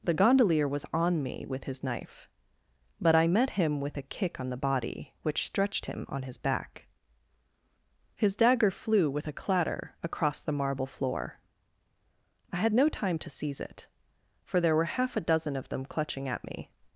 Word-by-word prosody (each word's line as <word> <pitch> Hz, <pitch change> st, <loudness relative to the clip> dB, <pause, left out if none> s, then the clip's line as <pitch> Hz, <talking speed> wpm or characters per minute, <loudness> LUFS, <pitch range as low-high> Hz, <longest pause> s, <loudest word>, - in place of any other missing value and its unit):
The 170 Hz, -, +2 dB
gondolier 195 Hz, -, +6 dB
was 145 Hz, +1 st, -2 dB
on 170 Hz, -1 st, +2 dB
me 130 Hz, -, -5 dB
with 130 Hz, 0 st, -6 dB
his 130 Hz, -1 st, -6 dB
knife, 125 Hz, -3 st, -6 dB, 0.7 s
but 165 Hz, -1 st, +5 dB
I 160 Hz, 0 st, +6 dB
met 225 Hz, +10 st, +3 dB
him 155 Hz, -6 st, +1 dB
with 145 Hz, +1 st, -4 dB
a 140 Hz, -, -6 dB
kick 185 Hz, -5 st, -4 dB
on 130 Hz, 0 st, -3 dB
the 125 Hz, -, -4 dB
body 135 Hz, -2 st, -2 dB
which 155 Hz, -1 st, 0 dB
stretched 200 Hz, 0 st, 0 dB
him -, -, -6 dB
on 135 Hz, -1 st, -5 dB
his 130 Hz, -1 st, -6 dB
back. -, -, -3 dB, 1.3 s
His 200 Hz, -3 st, +2 dB
dagger 230 Hz, -2 st, +5 dB
flew 200 Hz, -4 st, +2 dB
with 150 Hz, +2 st, -4 dB
a 150 Hz, -, -4 dB
clatter 180 Hz, +1 st, -1 dB
across 150 Hz, -3 st, -1 dB
the 150 Hz, -, -3 dB
marble 140 Hz, -2 st, -1 dB
floor. 130 Hz, -1 st, -4 dB, 1.1 s
I -, -, -3 dB
had 220 Hz, +4 st, +2 dB
no 270 Hz, +7 st, +6 dB
time 190 Hz, -, -1 dB
to -, -, -6 dB
seize 145 Hz, -2 st, -5 dB
it, -, -, -9 dB, 0.6 s
for 180 Hz, -, +1 dB
there 165 Hz, -2 st, +4 dB
were 160 Hz, +1 st, +4 dB
half 255 Hz, +7 st, -1 dB
a -, -, +1 dB
dozen 160 Hz, -3 st, +1 dB
of 135 Hz, -, -5 dB
them 130 Hz, -, -4 dB
clutching 140 Hz, -2 st, -3 dB
at 125 Hz, -, -4 dB
me. -, -, -10 dB
155 Hz, 185 wpm, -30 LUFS, 140-190 Hz, 1.3 s, gondolier